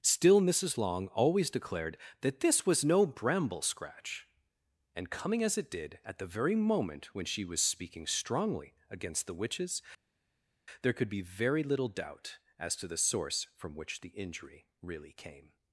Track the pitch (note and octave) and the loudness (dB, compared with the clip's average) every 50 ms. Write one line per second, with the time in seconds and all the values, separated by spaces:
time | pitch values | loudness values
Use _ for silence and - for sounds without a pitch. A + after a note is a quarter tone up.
0 | - - - - - F3 G3 G#3 F#3+ F3 F3 - F#3+ F3 - B2 G#2+ F#2 F2 F#2 | 4 2 2 8 10 10 10 10 8 6 4 2 0 0 0 2 2 2 2 0
1 | G2 F#2+ - G#2+ A#2+ D3+ F3 G3+ E3+ - - B2+ - - G2 F2 D#2+ D#2+ - - | -2 -2 4 4 4 6 6 4 0 2 0 -4 -4 -2 -4 -2 -2 -4 -6 -8
2 | - - - _ - C3 - - - E4+ - - - F#3+ E3 - D3 D3 E3+ F#3+ | -18 -20 -12 _ -2 -2 0 2 2 4 4 4 4 4 2 4 4 4 6 6
3 | G3+ D#3 - - G#2 B2 E3 G3 D#3+ A2 F2+ D#2 - - - - - D#2+ - - | 4 4 0 -2 0 0 2 2 0 -2 -2 -2 -2 -4 -4 -4 -10 -12 -12 -14
4 | - - - - - _ _ _ _ _ _ _ _ _ _ _ _ _ _ F2 | -12 -10 -10 -10 -12 _ _ _ _ _ _ _ _ _ _ _ _ _ _ -8
5 | F2+ - - - - F#3 A3 A#3 A3+ G#3+ - G#3+ D#3+ - - F2 D#2 D2 - - | -6 -6 -8 -4 -2 0 0 2 2 0 0 -2 -4 -4 -6 -8 -8 -8 -10 -14
6 | _ - - - G2 F2 E2+ G#2+ B2 E3 G#3+ A3 G#3+ A3 A3 F#3 A2+ E2+ D2 C#2+ | _ -12 -8 -8 -10 -6 -2 0 0 2 2 2 2 2 2 2 0 -2 -4 -10
7 | - - _ G2+ F2 - - G#2+ G2 F2 E2+ E2 - - - - F2+ E2+ - E2 | -14 -10 _ -6 -4 -4 -4 -4 -4 -4 0 0 0 0 0 -4 -8 -12 -10 -10
8 | D#2+ - - - - - A2+ D3 G#3 A3 D3 D#2+ C#2+ - _ _ _ _ G#2 F2 | -6 -4 -4 -4 -2 -2 -2 0 0 -2 -4 -4 -8 -12 _ _ _ _ -10 -8
9 | - F2+ D#2 - - - F2 E2+ G#2+ A#2 - - F3+ F3+ - - _ - - _ | -8 -6 -4 -4 -6 -6 -6 -4 -4 -4 -4 -6 -6 -6 -6 -8 _ -12 -20 _
10 | _ _ _ _ _ _ _ _ _ _ _ _ _ - - - - B2+ A#2+ - | _ _ _ _ _ _ _ _ _ _ _ _ _ -20 -16 -2 0 0 0 0
11 | B2 G2+ G2+ G2 F#2 F2 F#2 F#2 A2+ B2+ C#3+ D#3 D3+ C#3 C#3 C3+ C3 A#2 G2 - | -2 -2 -2 -6 -6 -8 -4 -2 0 2 2 0 0 0 0 0 0 -4 -4 -6
12 | D#2+ D2+ C#2+ - - - - - _ _ _ - E2 E2+ - - - F2 E2 D#2+ | -8 -8 -10 -14 -14 -16 -16 -16 _ _ _ -10 -6 -6 -6 -6 -6 -8 -2 -2
13 | - - - G2+ D#2 C#2+ - - - - _ _ - E2 D2 D2+ D#2 - - - | 0 0 0 0 -2 -2 -4 -6 -6 -8 _ _ -12 -10 -10 -10 -10 -10 -10 -12
14 | - F2 - G2+ G2 F2+ E2 - D2 C#2 D2 D2 _ _ _ _ - F2+ E2+ D#2 | -12 -14 -10 -10 -8 -8 -10 -12 -14 -16 -20 -20 _ _ _ _ -10 -10 -10 -10
15 | D2 D2+ - - - E2 C#2+ C#2 D2 _ _ _ _ _ | -10 -16 -20 -18 -18 -16 -18 -18 -20 _ _ _ _ _